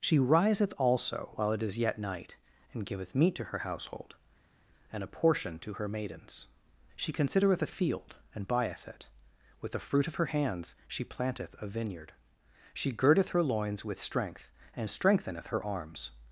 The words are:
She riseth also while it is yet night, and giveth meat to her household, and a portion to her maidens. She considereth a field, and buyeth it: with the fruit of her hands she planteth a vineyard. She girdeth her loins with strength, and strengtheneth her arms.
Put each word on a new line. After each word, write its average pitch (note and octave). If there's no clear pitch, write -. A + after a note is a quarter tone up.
She -
riseth F3
also -
while G#2+
it A2
is G#2
yet A2+
night, F#2+
and A2
giveth F#2+
meat F3
to A2+
her -
household, -
and G#2
a F#2+
portion F#2+
to G#2
her G#2+
maidens. G2+
She -
considereth F#3+
a D3+
field, -
and G2+
buyeth A#2+
it: -
with -
the A2
fruit -
of D#3
her D#3+
hands C3
she -
planteth B2
a G#2+
vineyard. G2+
She -
girdeth D3+
her F3
loins G#2+
with G#2
strength, -
and A2
strengtheneth G2
her A2
arms. F2